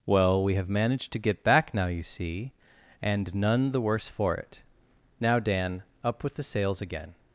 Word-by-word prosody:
"Well, 95 -1 +5
we 95 -1 +2
have 95 -1 -2
managed 110 +6 +1
to 115 - -3
get 105 -3 -1
back 155 0 +6
now, 95 -4 +1
you 85 -1 -4
see, 90 +10 -6 0.5
and 100 -3 -1
none 115 +7 +2
the 130 -2 +1
worse 110 0 0
for - - 0
it. - - -11 0.6
Now, 120 +1 +4
Dan, 95 -4 -1 0.2
up 120 - -2
with 145 -1 -4
the 145 - -5
sails 100 -7 -1
again." 100 -3 -9
100 Hz, 190 wpm, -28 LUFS, 95-120 Hz, 0.6 s, back